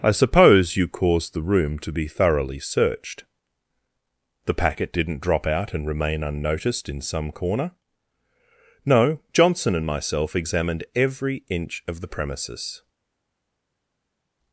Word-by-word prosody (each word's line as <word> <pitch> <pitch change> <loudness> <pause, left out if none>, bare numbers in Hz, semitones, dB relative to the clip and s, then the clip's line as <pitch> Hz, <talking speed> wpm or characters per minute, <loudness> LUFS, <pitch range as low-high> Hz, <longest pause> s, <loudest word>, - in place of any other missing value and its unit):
'I 110 - +6
suppose 100 - +7
you 90 -4 +2
caused 85 -2 0
the 80 - -4
room 80 -5 +1
to 80 - -8
be 80 0 -3
thoroughly 70 -3 +1
searched. - - -2 1.2
The - - 0
packet - - -1
didn't 85 -5 -3
drop - - 0
out 85 +7 -2
and 75 -1 -5
remain 75 0 -2
unnoticed 75 +11 -3
in 70 -1 -7
some 75 +2 -5
corner?' 105 - -3 1.1
'No; 155 0 +4
Johnson 170 - +4
and 80 -1 -2
myself 75 +1 -3
examined 85 -1 -2
every 135 +1 -1
inch 85 -4 -5
of 85 -1 -7
the - - -10
premises.' 70 -2 -7
85 Hz, 130 wpm, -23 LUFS, 75-100 Hz, 1.2 s, suppose